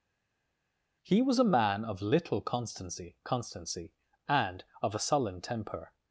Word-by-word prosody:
He 195 +6 +5
was 260 -1 +3
a 260 -3 +7
man 110 - +4
of 105 -3 -6
little 155 +12 +2
constancy 95 -7 -6
constancy, 90 -8 -5 0.3
and - - +1 0.2
of 105 - 0
a - - 0
sullen 120 - +1
temper. 115 -3 -6
110 Hz, 130 wpm, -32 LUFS, 95-150 Hz, 0.3 s, a